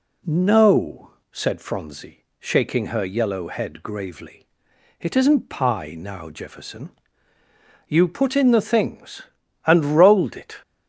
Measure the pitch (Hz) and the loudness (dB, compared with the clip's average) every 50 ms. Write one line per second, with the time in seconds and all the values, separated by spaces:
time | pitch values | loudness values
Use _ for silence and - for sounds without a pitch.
0 | _ _ _ _ _ 170 151 175 180 190 214 220 220 208 175 120 90 76 - - | _ _ _ _ _ -4 -2 0 0 2 4 6 6 6 6 4 0 -4 -10 -16
1 | - - _ _ _ _ _ - - 127 98 87 - - 120 98 82 76 73 - | -20 -20 _ _ _ _ _ -4 -4 -4 -4 -4 -8 -8 -8 -8 -8 -10 -14 -16
2 | - 80 _ _ _ _ _ _ - - - 139 120 - - 123 110 98 104 110 | -18 -20 _ _ _ _ _ _ -12 -2 0 0 0 0 -4 -4 -4 -4 -4 -4
3 | 98 95 95 113 113 101 98 95 87 80 - - 113 80 76 80 _ 104 104 104 | -4 -4 -4 -4 -4 -2 -4 -6 -8 -10 -8 -8 -8 -10 -10 -14 _ -10 -8 -8
4 | 98 92 85 - 87 80 - _ _ _ _ _ _ _ _ _ _ _ _ _ | -10 -10 -12 -14 -18 -20 -20 _ _ _ _ _ _ _ _ _ _ _ _ _
5 | - 165 - 254 254 285 302 233 - _ - - 135 123 113 95 80 76 82 80 | -8 -2 0 2 2 4 2 2 0 _ -4 0 0 0 0 0 -6 -10 -12 -10
6 | 90 101 98 90 82 80 76 - 90 78 - - - - - - 139 180 _ _ | -10 -10 -10 -12 -12 -14 -12 -14 -14 -14 -14 -18 -18 -16 -14 -14 -16 -16 _ _
7 | _ _ _ _ _ _ _ _ _ _ _ _ _ _ _ _ _ _ 143 160 | _ _ _ _ _ _ _ _ _ _ _ _ _ _ _ _ _ _ 2 2
8 | 180 170 - - 269 262 - 277 277 247 240 220 - - - 226 180 - 127 - | 2 2 2 -2 -2 0 2 2 4 4 4 2 2 2 0 0 0 -2 -6 -12
9 | - - - - - _ _ _ _ _ _ _ _ - 170 170 147 143 151 156 | -20 -20 -20 -20 -20 _ _ _ _ _ _ _ _ 4 4 4 4 2 6 6
10 | 175 202 214 202 156 113 - 85 - - - - _ _ _ _ _ | 8 8 8 4 0 -4 -6 -12 -16 -16 -20 -20 _ _ _ _ _